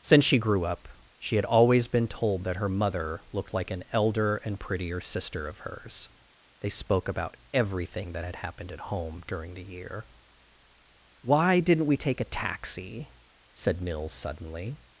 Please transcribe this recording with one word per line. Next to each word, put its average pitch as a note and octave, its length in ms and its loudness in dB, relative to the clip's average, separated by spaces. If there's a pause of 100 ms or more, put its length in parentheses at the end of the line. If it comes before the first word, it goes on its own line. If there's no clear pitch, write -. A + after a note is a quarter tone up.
Since D3 240 8
she C3+ 120 6
grew G#2+ 280 2
up F2 220 -4 (320)
she - 160 -2
had G2+ 100 4
always A#2+ 420 6
been A#2 200 2
told G2 360 0
that F#2 140 -2
her G2+ 100 -2
mother F#2+ 540 -2 (100)
looked - 220 -6
like F#2 160 -2
an F2+ 140 -6 (100)
elder G#2+ 440 2
and G2+ 220 -6
prettier F2+ 400 -4
sister - 480 -6
of D2+ 120 -12
hers. - 500 -10 (520)
They G#2 80 -4
spoke - 380 0
about F#2 300 -6 (160)
everything F#2 600 -2
that E2+ 120 -6
had F2 120 -8
happened F2+ 340 -10
at D#2 80 -10
home E2 480 -6
during F2 260 -8
the F2 100 -12
year." F#2+ 440 -12 (1120)
Why E3 380 4
didn't E3 260 4
we C#3+ 120 4
take - 220 -2
a A2+ 60 -2
taxi?" G2 840 -6 (420)
said F2+ 280 0
Nils D#2 300 -4
suddenly. E2 680 -6 (220)